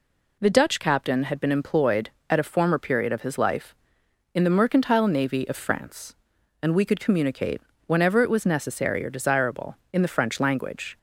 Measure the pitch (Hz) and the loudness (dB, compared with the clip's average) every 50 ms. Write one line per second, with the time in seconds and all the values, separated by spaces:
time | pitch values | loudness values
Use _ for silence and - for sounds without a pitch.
0 | _ _ _ _ _ _ _ _ 202 208 185 254 294 320 - - - 160 143 135 | _ _ _ _ _ _ _ _ 0 4 6 6 4 4 0 -2 2 2 2 2
1 | _ - 131 131 139 139 147 143 - 143 143 143 139 - - 160 143 123 104 107 | _ 0 -2 -2 -2 -2 -4 -2 0 0 0 0 -2 0 2 2 4 4 2 0
2 | 113 - _ _ _ _ 160 156 151 - - 175 170 175 165 139 - - 135 117 | -2 -6 _ _ _ _ 0 0 0 0 0 0 2 2 2 0 0 0 0 0
3 | 110 117 120 117 - 127 135 - 117 101 - - - - _ _ _ _ _ _ | 0 -2 -4 -4 -6 -6 -2 0 0 0 0 -2 -8 -12 _ _ _ _ _ _
4 | _ _ _ _ _ _ _ 175 180 175 180 196 220 247 - 269 254 - 233 226 | _ _ _ _ _ _ _ 0 2 4 4 4 2 4 2 0 2 4 2 4
5 | 220 208 160 139 135 131 135 131 131 - 135 - - - - - 64 - - - | 4 2 2 0 0 -2 -2 -4 -4 -4 -6 -6 -4 -4 -4 -4 -4 -16 -16 -18
6 | - - - _ _ _ _ _ _ _ _ _ - 156 165 185 208 - 214 - | -18 -18 -20 _ _ _ _ _ _ _ _ _ -2 0 2 2 2 0 -2 -2
7 | - - 196 170 147 135 131 - - 85 69 - _ _ _ _ _ - 160 170 | 0 0 0 2 0 -2 -2 -4 -4 -4 -4 -8 _ _ _ _ _ -2 2 2
8 | 170 180 196 233 247 - 226 220 - 185 160 147 - - - - - - 104 - | 2 4 4 2 2 2 0 0 0 0 0 0 -2 -6 -6 -4 -4 -4 -4 -4
9 | - - 131 131 - 139 139 135 131 120 - - - - 123 _ _ _ - 180 | -6 -8 -10 -4 -2 0 0 2 0 -2 -4 -8 -12 -12 -14 _ _ _ -2 -2
10 | 180 170 - - - 113 - - 139 139 135 127 - 50 - - - - - _ | -2 0 0 -2 -2 -2 -2 -2 0 0 0 -2 -4 -8 -10 -12 -14 -16 -14 _